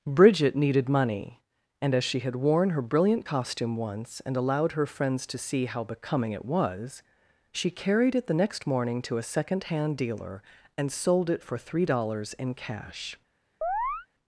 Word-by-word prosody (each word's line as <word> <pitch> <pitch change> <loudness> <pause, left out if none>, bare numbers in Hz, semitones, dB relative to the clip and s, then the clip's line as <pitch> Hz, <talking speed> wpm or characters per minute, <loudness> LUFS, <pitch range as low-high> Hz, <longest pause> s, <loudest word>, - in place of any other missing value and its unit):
Bridget 155 - +8
needed 140 -2 +3
money; 125 -8 0 0.4
and 140 -1 0
as 125 0 +3
she 125 +1 0
had 125 0 -4
worn 155 +9 +4
her 150 -5 0
brilliant 170 - +3
costume 125 -4 -2
once 115 +1 -7
and 130 0 -5
allowed 140 +6 +1
her 150 -2 0
friends 135 -2 -2
to 130 - -6
see 130 +1 -2
how 120 -1 -5
becoming 115 +2 -3
it 100 -1 -7
was, 130 - -2 0.5
she 180 - -1
carried 215 +9 +2
it 245 -5 0
the 165 0 +2
next 195 -1 0
morning 125 -4 -1
to 125 -2 -4
a 115 - -3
second 155 +9 -2
hand 150 -1 -1
dealer 105 -6 -5 0.3
and 140 -2 -2
sold 180 -1 +2
it - - -1
for 120 - -6
three 165 +8 -1
dollars 110 -6 -2
in 130 -2 -5
cash. - - -9
135 Hz, 170 wpm, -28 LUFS, 120-160 Hz, 0.5 s, Bridget